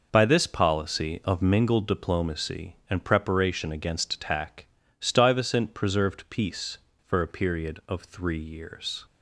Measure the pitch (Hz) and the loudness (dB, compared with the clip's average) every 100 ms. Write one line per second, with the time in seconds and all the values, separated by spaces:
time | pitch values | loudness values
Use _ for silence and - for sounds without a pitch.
0 | _ 107 110 170 - - 85 78 78 - | _ 4 6 4 2 2 4 4 -2 -4
1 | 80 82 - 87 92 101 117 117 107 98 | -4 -4 -2 2 4 4 4 2 0 -4
2 | - 87 82 78 - 82 87 - _ 92 | 0 -2 -2 -4 -8 -8 -12 -16 _ -4
3 | - 104 - 95 95 90 80 78 85 82 | 2 2 2 2 2 -2 -6 -6 -4 -4
4 | - - - 76 78 - - _ _ _ | -6 -8 -4 -4 -4 -14 -20 _ _ _
5 | - - 123 127 120 120 110 - 101 101 | 0 4 4 4 0 0 -2 -2 0 2
6 | 98 - - - 95 - - - _ _ | 0 -2 -8 -4 -4 -4 -12 -12 _ _
7 | _ 92 82 - 92 85 80 78 - 92 | _ -2 -2 -2 -2 -2 -6 -8 -8 -8
8 | - - 90 80 80 80 80 - - - | -8 -6 -4 -2 -6 -12 -14 -12 -10 -10
9 | - _ | -16 _